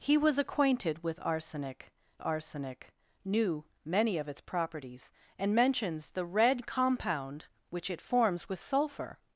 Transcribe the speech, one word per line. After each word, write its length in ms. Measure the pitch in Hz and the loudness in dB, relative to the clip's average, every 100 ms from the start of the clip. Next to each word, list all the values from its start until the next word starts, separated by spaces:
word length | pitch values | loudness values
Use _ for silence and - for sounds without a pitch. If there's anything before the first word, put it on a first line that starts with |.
He 160 | - 294 | 4 4
was 220 | 302 269 | 4 2
acquainted 640 | 277 - 277 254 170 156 | 0 2 4 4 0 -2
with 160 | 165 160 | -4 -2
arsenic 720 | 165 160 - 151 139 131 - _ _ _ | -2 -2 -4 -6 -6 -8 -18 _ _ _
arsenic, 720 | 151 156 - 147 135 127 - _ _ _ | -2 -2 -4 -6 -6 -8 -16 _ _ _
knew, 400 | 190 214 208 156 - _ | 0 2 2 0 -6 _
many 340 | 156 185 226 175 | -2 0 2 0
of 100 | 147 | -4
its 120 | 139 | -8
properties, 720 | - 180 165 151 135 123 - _ _ - | -6 -4 -2 -6 -10 -14 -18 _ _ -2
and 160 | 202 | 2
mentions 580 | 220 254 254 196 156 - | 4 4 2 -2 -4 -6
the 140 | - | -6
red 400 | 175 190 233 254 | -2 2 4 2
compound 800 | - - 262 254 220 151 135 143 - _ _ | -4 0 2 2 -2 -4 -4 -10 -14 _ _
Which 200 | 175 - | -6 -4
it 100 | 180 | -8
forms 480 | - 247 220 175 - | 0 2 4 2 -4
with 120 | 185 | -8
sulphur. 580 | - 269 294 - 127 - _ | 0 0 0 -4 -10 -10 _